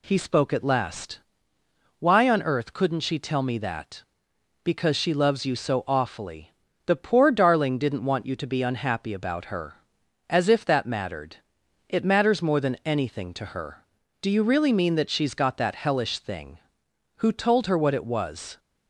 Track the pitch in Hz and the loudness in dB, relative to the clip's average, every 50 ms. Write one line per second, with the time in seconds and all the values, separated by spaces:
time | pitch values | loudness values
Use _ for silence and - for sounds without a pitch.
0 | _ - 196 180 - - - 156 143 - 151 120 120 139 131 120 101 80 - - | _ 0 0 0 0 2 2 2 2 2 -2 -2 0 0 0 0 0 -4 -8 -12
1 | - - - - _ _ _ _ _ _ _ _ _ _ _ _ _ _ _ _ | -14 -14 -16 -18 _ _ _ _ _ _ _ _ _ _ _ _ _ _ _ _
2 | 156 170 185 214 247 262 226 202 - 165 143 120 113 - _ - 190 165 165 160 | 2 4 6 6 6 4 2 2 2 0 -2 -2 -2 -6 _ 0 0 0 0 -2
3 | - - 170 143 - - 156 139 131 127 120 110 104 95 82 78 73 _ - - | -2 -4 -4 -6 -4 -2 -2 0 0 0 -2 -2 -4 -4 -6 -8 -10 _ -20 -20
4 | _ _ _ _ _ _ _ _ _ _ _ _ _ 170 165 - - 165 143 - | _ _ _ _ _ _ _ _ _ _ _ _ _ -4 -2 0 0 0 0 0
5 | - 180 156 143 147 143 143 127 - 135 127 - - - 135 127 - - 135 135 | -2 -2 0 2 2 2 0 0 -4 -4 -4 -4 -2 -2 -2 -2 0 0 0 0
6 | 127 - - - 107 90 82 78 80 _ _ _ _ _ _ _ _ - 175 - | 0 -2 -6 -12 -10 -10 -12 -14 -16 _ _ _ _ _ _ _ _ -2 -2 -2
7 | - - - 247 277 311 247 - 190 175 170 156 147 131 127 120 143 147 143 120 | 0 2 4 6 6 6 6 6 6 6 6 4 2 0 0 0 0 -2 -2 -2
8 | 110 139 135 127 - 131 131 - 143 123 131 127 127 123 127 117 143 135 117 113 | -2 -2 -2 -2 -2 -6 -6 -6 -4 -4 -2 -2 -2 -2 -4 -4 -2 -4 -4 -4
9 | - 113 101 92 92 92 87 87 85 - - 87 78 73 - _ _ _ _ _ | -4 -8 -8 -6 -6 -6 -6 -6 -8 -8 -8 -8 -8 -10 -16 _ _ _ _ _
10 | _ _ _ _ _ - - 180 180 190 226 220 - - 156 139 - 120 120 104 | _ _ _ _ _ 0 0 2 4 4 2 2 4 2 2 2 2 -2 -4 -4
11 | 95 90 90 76 76 80 - _ _ _ _ _ _ _ _ _ _ _ - 175 | -4 -6 -8 -10 -12 -14 -20 _ _ _ _ _ _ _ _ _ _ _ -4 -2
12 | - 185 196 202 202 214 208 - 170 156 151 147 135 131 123 - _ 156 151 147 | 2 2 2 4 4 4 2 2 0 0 2 2 0 0 -4 -4 _ -2 0 0
13 | 135 117 _ - 92 90 85 - 110 95 - 92 80 76 - - _ _ _ _ | -2 -2 _ -8 -10 -10 -10 -12 -12 -10 -8 -10 -10 -10 -14 -18 _ _ _ _
14 | _ _ _ _ - 196 196 214 214 220 262 302 302 285 233 190 175 175 165 160 | _ _ _ _ -2 0 2 2 4 4 4 4 4 4 2 2 2 2 2 0
15 | 147 - - - 151 135 - - 143 131 - - 123 104 - - - 151 139 127 | 0 -2 -2 -2 -2 -2 0 0 -2 -2 0 0 -4 -4 -4 -4 -2 -2 0 0
16 | 117 - - - _ - 98 80 71 67 73 - _ _ _ _ _ _ _ _ | -2 -4 -6 -8 _ -10 -10 -10 -10 -16 -20 -20 _ _ _ _ _ _ _ _
17 | _ _ _ _ - 220 214 - - 240 233 254 240 185 190 165 151 143 139 131 | _ _ _ _ 0 0 0 0 0 2 2 2 2 0 0 2 2 2 0 0
18 | 82 117 120 110 95 76 78 82 - - - _ _ _ _ _ _ | -4 -4 -4 -4 -4 -6 -8 -12 -14 -16 -16 _ _ _ _ _ _